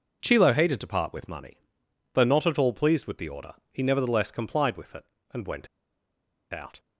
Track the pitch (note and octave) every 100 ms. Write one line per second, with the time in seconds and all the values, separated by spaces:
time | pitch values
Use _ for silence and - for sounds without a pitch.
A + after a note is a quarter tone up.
0 | _ _ - A#3+ E3 A#2+ E3+ B2+ - F#2+
1 | D#2 D2+ C#2 D#2 C#2 _ _ _ _ _
2 | _ - B2 D3 E3+ D3 C3 G#2 D3+ D#3+
3 | - - D#2+ C#2+ D2 - _ - C3 C3+
4 | B2 A2+ G2+ - A2 D3+ C#3 F2+ - D#2+
5 | _ _ _ B2 F2+ C#2+ - _ _ _
6 | _ _ _ _ _ D#2+ C#2 - _